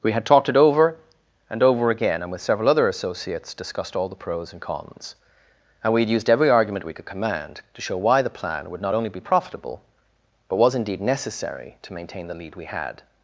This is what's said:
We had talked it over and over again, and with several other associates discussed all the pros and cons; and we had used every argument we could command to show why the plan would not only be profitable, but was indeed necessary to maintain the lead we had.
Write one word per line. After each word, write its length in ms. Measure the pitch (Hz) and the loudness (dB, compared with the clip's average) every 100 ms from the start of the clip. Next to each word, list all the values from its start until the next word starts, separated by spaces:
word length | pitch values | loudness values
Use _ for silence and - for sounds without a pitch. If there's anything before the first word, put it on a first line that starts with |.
We 100 | 113 | 0
had 120 | 113 | -2
talked 240 | 113 143 139 | 4 4 6
it 80 | 131 | 6
over 380 | 151 147 165 165 _ _ _ _ _ | 6 6 4 2 _ _ _ _ _
and 120 | 113 | 2
over 300 | 131 120 120 | 4 4 0
again, 320 | 107 107 85 | 2 0 0
and 80 | 87 | -4
with 100 | 92 | -6
several 280 | - 107 117 | -2 2 4
other 180 | 156 113 | 4 2
associates 640 | 92 95 87 - 82 - | 0 -6 -6 -6 -8 -8
discussed 420 | - 90 - 92 | -12 -8 -8 -6
all 140 | 95 92 | -4 -4
the 60 | |
pros 360 | 95 - 85 85 | -6 -6 -6 -8
and 100 | 87 | -12
cons; 540 | - 78 - - - - _ _ _ _ _ _ | -8 -8 -10 -18 -20 -20 _ _ _ _ _ _
and 100 | 110 | 0
we 80 | 113 | 2
had 80 | 110 | 2
used 200 | 113 120 | 2 4
every 200 | 120 143 | 4 6
argument 360 | 120 104 98 | 6 4 -2
we 80 | 82 | -8
could 120 | 78 | -12
command 560 | 85 98 107 82 76 - _ | -12 -6 -4 -4 -8 -16 _
to 60 | - | -14
show 160 | - 95 | -6 -2
why 240 | 104 131 | 4 4
the 80 | 123 | 2
plan 420 | - 90 78 87 | -6 -6 -6 -8
would 100 | 87 | -6
not 140 | 98 | -2
only 160 | 110 110 | -2 -2
be 100 | 92 | -8
profitable, 600 | - 180 - - 64 - _ _ _ _ _ _ _ | 0 0 0 -12 -10 -12 _ _ _ _ _ _ _
but 80 | 95 | 4
was 180 | 120 | 4
indeed 280 | 131 104 90 | 4 -4 -2
necessary 760 | 104 135 120 - 76 67 60 _ | -2 -2 -4 -8 -8 -8 -14 _
to 120 | - | -14
maintain 340 | 87 85 95 85 | -12 -12 -12 -10
the 60 | |
lead 220 | 85 82 90 | -12 -12 -14
we 100 | 80 | -10
had. 360 | 92 69 - _ _ | -8 -8 -12 _ _